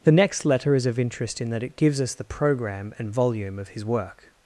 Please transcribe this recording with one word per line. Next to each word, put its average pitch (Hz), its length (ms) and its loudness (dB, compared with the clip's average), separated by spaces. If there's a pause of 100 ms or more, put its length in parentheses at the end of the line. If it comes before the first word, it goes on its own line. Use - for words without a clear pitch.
The 160 80 8
next 190 340 4
letter 143 280 2
is 131 140 2
of 120 100 -2
interest 120 440 -4
in 117 100 -4
that 113 100 -4
it 127 140 -10
gives 147 260 2
us 123 140 -4
the - 80 -12
program 110 760 -2
and 107 160 -8
volume 107 460 -2
of 98 100 -10
his 104 160 -12
work. 107 480 -6 (120)